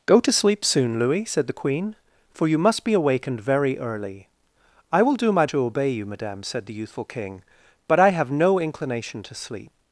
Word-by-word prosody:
"Go - - +8
to 275 - +1
sleep 210 -3 +3
soon, 125 -6 +2
Louis," 140 - 0
said - - -1
the - - -6
queen, 170 +10 -4 0.4
"for 165 - -1
you 155 0 +2
must 220 +7 +2
be 230 - -1
awakened 135 - 0
very 135 +4 0
early." 100 -5 -9 0.6
"I 210 - +5
will 285 +4 +3
do 230 -3 +1
my 170 -6 +4
to 140 -4 -1
obey 135 +4 -2
you, 110 -6 -4
madame," 100 -1 -10
said 115 0 -7
the 115 - -12
youthful 110 0 -10
king, 95 -1 -11 0.4
"but 160 - +3
I 195 +2 +8
have 155 -7 -2
no 180 +6 +3
inclination 145 - -6
to - - -16
sleep." - - -12
140 Hz, 205 wpm, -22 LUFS, 115-185 Hz, 0.6 s, Go